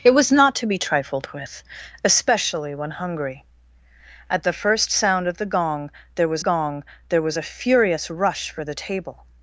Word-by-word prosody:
It 245 - +9
was 275 0 +5
not 275 -1 +7
to 235 - -2
be 200 -4 -1
trifled 140 -4 -2
with, - - -12 0.4
especially 145 -1 +3
when 150 +2 -7
hungry. 150 -6 -7 0.8
At 185 - -1
the 180 - +1
first 215 +5 +2
sound 185 -3 +2
of 175 -1 -3
the 210 - -4
gong 155 -7 -2 0.2
there 170 -2 +2
was 160 +1 -3
gong 155 -5 -2 0.2
there 170 -2 +2
was 160 0 -3
a 165 - -3
furious 225 - +1
rush 180 +2 -2
for 155 - -9
the 150 0 -8
table. 185 - -8
170 Hz, 180 wpm, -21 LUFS, 150-200 Hz, 0.8 s, It